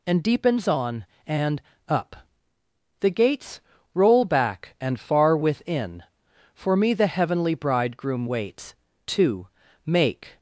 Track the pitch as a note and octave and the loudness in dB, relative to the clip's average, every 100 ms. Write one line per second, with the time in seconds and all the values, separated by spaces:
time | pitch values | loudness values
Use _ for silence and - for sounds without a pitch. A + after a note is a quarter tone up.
0 | - F3 F#3 A#3+ B3 A#3+ G3 D3 A#2+ A#2 | 0 0 2 2 2 0 -2 -2 -2 -6
1 | - _ - D3+ D3 D3 _ _ - C#3+ | -12 _ -6 -2 -2 -4 _ _ -4 -4
2 | - - _ _ _ _ _ _ _ _ | -4 -20 _ _ _ _ _ _ _ _
3 | G3 F3+ A#3+ C#4+ - - _ _ _ F3 | -2 2 0 0 -10 -20 _ _ _ 2
4 | G3+ A#3+ A3 C#3+ A#2 G2 - _ C3 B2 | 4 4 4 0 0 -4 -18 _ -4 -4
5 | - D3 D#3 D#3+ D#3 C#3+ - D#3+ G2 F2 | 0 2 4 4 0 -2 -6 -6 -6 -10
6 | - _ _ _ _ _ F#3 F#3+ A3 G#3 | -20 _ _ _ _ _ -2 2 2 2
7 | G3+ F#3 E3+ F3 E3+ D#3+ D3 B2+ B2 A#2+ | 0 0 0 0 -2 -2 0 0 -2 -4
8 | C3+ B2+ A#2+ A#2+ G2+ - - _ _ _ | -6 -4 -4 -4 -6 -10 -20 _ _ _
9 | - - E3+ F#2+ F2+ _ _ _ - F3 | -6 2 2 0 -10 _ _ _ -2 2
10 | C#3 - - _ | 0 -2 -18 _